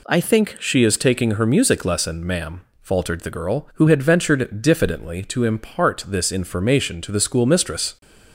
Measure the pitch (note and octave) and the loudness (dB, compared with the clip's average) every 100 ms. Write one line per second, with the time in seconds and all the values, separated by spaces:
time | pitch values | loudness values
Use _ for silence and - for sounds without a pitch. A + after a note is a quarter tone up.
0 | - E3+ - A3 G#3 - - C#3 A2+ - | 0 0 2 2 2 -4 0 4 4 4
1 | C3+ A#2+ A#2 G2 A2+ E3+ C4 A2+ - E2+ | 2 2 0 0 2 2 2 0 0 -2
2 | - E2 E2+ F2+ D#2 F2 _ _ - F#2 | -4 -6 -4 -4 -6 -12 _ _ -4 -2
3 | F2 E2+ - F2 E2+ C3 - - D#3 D3 | -2 -6 -8 -8 -4 -4 -6 2 4 4
4 | C3+ E3+ - C#3+ A#2+ G#2 B2 E3 - E2 | 4 2 2 0 0 -2 2 2 2 -2
5 | D#2 F2 F#2+ B2+ A#2 A2 - - E3+ - | -8 -10 -6 -2 0 -2 -6 -2 0 -2
6 | - G2 - F#2+ F2 F2+ G2+ C3+ - F2 | -6 -4 -2 -4 -4 -2 0 0 0 -8
7 | - G2+ - B2+ A#2+ F3+ - D#2+ - - | -6 -4 0 0 2 2 0 -6 -8 -10
8 | _ _ _ | _ _ _